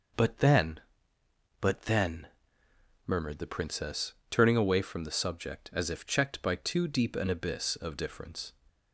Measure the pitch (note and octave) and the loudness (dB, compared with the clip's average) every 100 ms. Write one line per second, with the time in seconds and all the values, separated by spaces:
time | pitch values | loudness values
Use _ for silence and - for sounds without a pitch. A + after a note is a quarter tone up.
0 | _ - A#2 - C#3 C#3 D#2+ D#2 - _ | _ 0 0 4 6 6 4 -6 -16 _
1 | _ _ _ _ _ _ G2 - - A2 | _ _ _ _ _ _ -2 0 0 2
2 | F2+ E2 D2+ _ _ _ _ _ _ _ | 2 -2 -12 _ _ _ _ _ _ _
3 | - F#2 D#2 D2+ E2+ - D#2+ - D2+ - | -4 -2 -2 -8 -8 -6 -6 -6 -8 -6
4 | - - _ - A2+ A#2 G2+ F#2 - - | -10 -12 _ 6 6 6 4 2 0 -6
5 | D#2 - F#2 E2+ - C2+ - E2+ E2 E2 | -6 -4 -4 -4 -8 -10 -6 -2 -2 -4
6 | - - C#3 - G2 F2+ - F3 F3 C#3 | -2 -2 -2 -2 -2 -2 -2 -2 0 0
7 | A#2 - F#2+ F2 F2 D#2 - - E2+ C#2+ | 0 0 -2 0 -2 -4 -6 -4 -8 -6
8 | D#2 - - - - _ _ _ _ | -6 -6 -12 -12 -12 _ _ _ _